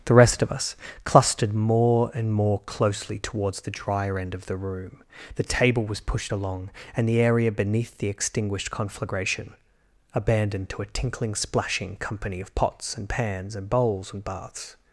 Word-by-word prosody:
The 120 - +5
rest 120 -3 +10
of - - +1
us - - -2 0.3
clustered 110 -3 +6
more 115 +2 +4
and 110 -2 -1
more 105 -1 +2
closely 105 -1 -1
towards 100 -3 -3
the - - -8
drier 100 -1 -2
end 95 -1 -6
of 95 0 -10
the - - -3
room, 95 -1 -8 0.3
the - - -1
table 125 -2 +3
was 105 -1 -5
pushed 110 - -4
along, 95 -2 -5 0.2
and 115 -3 +1
the 115 +1 +3
area 115 -1 +5
beneath 105 +3 -2
the 100 - -2
extinguished 100 -1 -2
conflagration 105 -2 -3 0.6
abandoned 105 -3 0
to 105 - -6
a - - -7
tinkling, 115 -1 -4
splashing - - -1
company 100 -3 -6
of 95 0 -11
pots - - -1
and 100 - -9
pans 100 -1 -3
and 100 0 -9
bowls 110 -5 +1
and 100 -1 -9
baths. 95 -2 -9
105 Hz, 170 wpm, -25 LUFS, 100-115 Hz, 0.6 s, rest